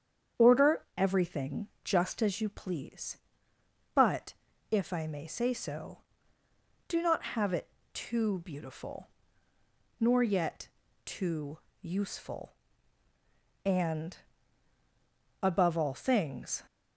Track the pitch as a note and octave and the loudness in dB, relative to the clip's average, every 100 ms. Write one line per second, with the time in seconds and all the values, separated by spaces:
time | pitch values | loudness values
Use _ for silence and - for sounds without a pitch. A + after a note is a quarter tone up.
0 | _ _ _ - A#3 B3 C#4+ D#4+ _ - | _ _ _ 6 8 8 6 4 _ -2
1 | F#3+ F#3+ F3 D3+ C3+ D#3+ G3 _ - F3+ | 0 2 0 -2 -4 -6 -8 _ 0 0
2 | F3 - G#3+ - G#3+ - - E3 - - | 0 0 -2 0 -6 -6 -6 -6 -8 -12
3 | - - _ _ _ _ _ _ _ - | -14 -14 _ _ _ _ _ _ _ 2
4 | A3+ C#3 - - _ _ _ G#3 - E3+ | 4 2 -8 -20 _ _ _ -2 0 -4
5 | D#3 D3 D3+ - A#3+ A#3+ - D3+ D#3+ F3 | -4 -8 -10 -2 -2 -2 -6 -8 -10 -14
6 | _ _ _ _ _ _ _ _ _ E4 | _ _ _ _ _ _ _ _ _ 0
7 | E4+ E4 - A3+ G3+ F3 - _ _ - | 2 0 0 -2 0 0 -4 _ _ -12
8 | - A#3 A3 F#3 E3+ D3 C3 - G#2+ - | -4 0 0 -2 -6 -10 -10 -10 -10 -10
9 | - _ _ _ _ _ _ _ _ _ | -14 _ _ _ _ _ _ _ _ _
10 | A3+ B3 A#3 F#3+ E3 - - _ _ _ | 2 4 2 2 0 -6 -20 _ _ _
11 | - - F3+ D#3+ D3 D#3 _ _ E3+ F#3+ | -14 -4 -2 -2 -6 -12 _ _ -6 -4
12 | G3+ - - - - _ _ _ _ _ | -4 -6 -8 -10 -10 _ _ _ _ _
13 | _ _ _ _ _ _ G3 F#3 E3+ D#3+ | _ _ _ _ _ _ 0 2 0 -2
14 | E3 - _ _ _ _ _ _ _ _ | -6 -12 _ _ _ _ _ _ _ _
15 | _ _ _ _ F#3+ F3 F3 E3 D3+ - | _ _ _ _ 0 2 2 2 -2 -2
16 | - A#3+ D3+ - - - - _ _ | 0 2 0 -8 -8 -10 -10 _ _